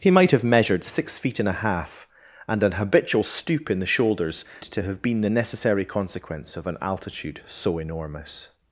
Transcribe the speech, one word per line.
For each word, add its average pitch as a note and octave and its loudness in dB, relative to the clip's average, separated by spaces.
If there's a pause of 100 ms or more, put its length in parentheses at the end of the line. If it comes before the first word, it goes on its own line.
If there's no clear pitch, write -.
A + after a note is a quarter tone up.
He G3 6
might F#3 8
have A#2 4
measured A2+ 4
six - 0
feet B2+ -4
and G#2 0
a F#2+ -2
half, F2+ -4 (400)
and G#2+ 0
an G2+ 4
habitual G#2 2
stoop - 0
in F#2+ 0
the F#2 -2
shoulders F2+ 0 (200)
to - -4
have F#2+ -6
been A#2 0
the G#2 2
necessary A2 2
consequence F2 -6
of E2 -8
an E2+ -4
altitude F2+ -8
so - -2
enormous. D#2 -8 (220)